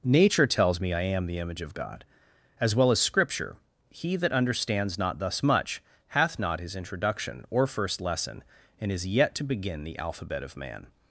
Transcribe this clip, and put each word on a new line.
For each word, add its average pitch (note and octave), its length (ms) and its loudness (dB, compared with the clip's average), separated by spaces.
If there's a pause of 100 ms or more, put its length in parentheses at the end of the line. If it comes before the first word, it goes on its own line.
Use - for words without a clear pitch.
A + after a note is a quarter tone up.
Nature D#3 440 6
tells F2+ 320 4
me F2+ 140 0
I E2+ 80 0
am F#2 260 0
the F2 120 -4
Image E2+ 220 -6
of D#2 120 -8
God, - 320 -10 (540)
as A2 160 2
well B2+ 160 6
as G#2+ 80 4
Scripture: - 580 0 (320)
he F3 260 -4
that F3 160 0
understands G#2+ 680 0
not F#2 220 -2
thus F#2 240 -2
much, C3 380 0 (280)
hath D#3 300 0
not E2+ 200 -2
his F2 160 -10
introduction F#2 760 -4
or C3 180 2
first G2 340 -4
lesson, E2 420 -4 (360)
and G#2 120 -2
is F2+ 140 -2
yet G#2+ 300 2
to - 80 -6
begin F#2+ 400 -4
the D#2+ 140 -8
Alphabet D#2+ 460 -6
of C#2 140 -12
man. A#1 300 -10 (240)